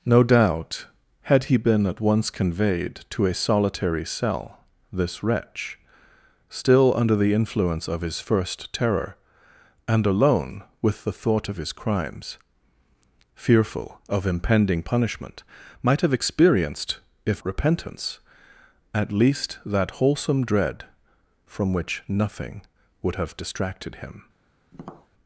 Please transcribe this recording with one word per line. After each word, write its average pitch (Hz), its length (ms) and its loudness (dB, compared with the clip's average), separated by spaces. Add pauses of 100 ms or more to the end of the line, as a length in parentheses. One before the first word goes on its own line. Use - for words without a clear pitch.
No 120 180 6
doubt, 110 640 2 (360)
had 131 200 4
he 131 140 2
been 110 280 4
at 92 160 -4
once 107 300 2
conveyed 90 680 -2 (100)
to 104 160 0
a 92 80 0
solitary 98 680 0
cell, - 580 -6 (300)
this 90 300 -4
wretch, - 560 -4 (720)
still 131 480 4
under 113 180 4
the 101 200 2
influence 92 520 0
of 85 140 -4
his 85 180 -6
first - 540 -4
terror, 107 420 -2 (720)
and 110 200 2
alone 101 560 2 (180)
with - 220 0
the 107 80 -2
thought 110 380 -2
of 92 80 -8
his 78 140 -8
crimes, - 680 -6 (960)
fearful - 760 0
of 98 160 -2
impending 95 560 2
punishment, - 600 -4 (400)
might 135 180 2
have 147 140 2
experienced, 117 880 0 (240)
if 104 180 -2
repentance, - 760 -4 (760)
at 104 180 -2
least 120 540 0
that 98 320 -2
wholesome 135 480 0
dread 98 400 -2 (640)
from 95 260 -2
which - 340 -4
nothing 101 540 -4 (400)
would 90 140 -2
have 85 220 -6
distracted - 580 -8
him. - 280 -16 (1040)